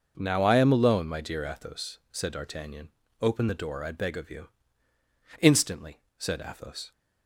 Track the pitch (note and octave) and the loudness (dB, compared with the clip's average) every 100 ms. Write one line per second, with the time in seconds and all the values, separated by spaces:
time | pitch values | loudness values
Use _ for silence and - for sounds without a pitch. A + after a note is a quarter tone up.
0 | _ - F#2+ F#2 G2 A#2+ C3+ B2+ A#2+ G#2+ | _ -8 -2 2 6 6 6 6 6 4
1 | D#2+ D#2+ D#2 D#2+ D2 C#2 - - - - | 0 -8 -6 -6 -6 -10 -14 -12 -14 -14
2 | _ - F2 D2 D2 D#2 D2+ D2 D#2+ _ | _ -8 -6 -6 -10 -10 -12 -14 -18 _
3 | _ _ A2+ - A2+ F#2+ D#2+ C#2+ D2+ D#2+ | _ _ -2 0 -2 -2 -6 -6 -8 -6
4 | F#2+ E2 D2+ C#2+ D#2 _ _ _ _ _ | -6 -6 -12 -14 -16 _ _ _ _ _
5 | _ _ _ - D#3 C#3+ - D#2+ D#2 - | _ _ _ 6 6 6 0 -8 -12 -20
6 | _ _ - F2 E2 - - - - _ | _ _ -8 -6 -8 -14 -16 -16 -18 _
7 | _ _ | _ _